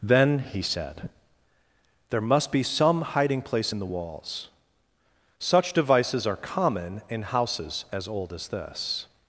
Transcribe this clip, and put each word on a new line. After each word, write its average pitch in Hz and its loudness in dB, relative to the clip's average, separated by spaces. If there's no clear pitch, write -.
"Then," 135 6
he 107 -6
said, - -6
"there 113 0
must 131 2
be 135 2
some 160 2
hiding 135 0
place 113 -2
in 107 -4
the 95 -4
walls. 87 -8
Such - 2
devices 131 4
are 98 0
common 104 -2
in 113 -4
houses 104 -4
as 98 -6
old 98 -6
as - -10
this." - -6